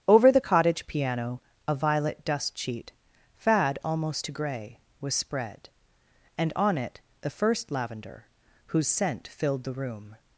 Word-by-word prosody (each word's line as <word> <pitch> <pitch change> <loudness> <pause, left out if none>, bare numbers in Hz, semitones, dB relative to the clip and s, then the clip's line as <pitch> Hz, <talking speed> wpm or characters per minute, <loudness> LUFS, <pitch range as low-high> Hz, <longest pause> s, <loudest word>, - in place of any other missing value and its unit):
Over 225 +6 +11
the 270 0 +6
cottage 170 -4 +3
piano 125 -4 -3 0.3
a 150 - +1
violet 150 +1 0
dust 145 -2 -1
sheet, 120 -3 -6 0.4
fad 195 -12 +3
almost 160 -2 -2
to 150 - -5
grey, 125 -7 -6 0.2
was 140 -1 -2
spread, - - -3 0.7
and 160 -1 0
on 200 -3 +2
it 120 - -7 0.2
the 145 - -4
first 220 - 0
lavender, 115 -5 -7 0.4
whose 160 -3 +1
scent 190 -6 +1
filled 135 -4 -3
the 130 - -5
room. 110 -5 -8
150 Hz, 145 wpm, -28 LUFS, 130-165 Hz, 0.7 s, Over